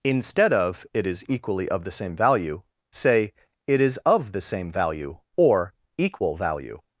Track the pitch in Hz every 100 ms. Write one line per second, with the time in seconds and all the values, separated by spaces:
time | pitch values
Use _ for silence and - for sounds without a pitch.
0 | 139 131 117 - 208 113 90 90 - 113
1 | 95 90 - 127 - 95 95 95 90 -
2 | 98 82 117 123 80 76 _ _ _ -
3 | 135 117 107 _ _ _ - 139 135 131
4 | - 214 113 98 - 98 87 92 85 78
5 | 71 - _ - 160 98 90 _ _ -
6 | 190 - 87 78 87 76 62 53 _ _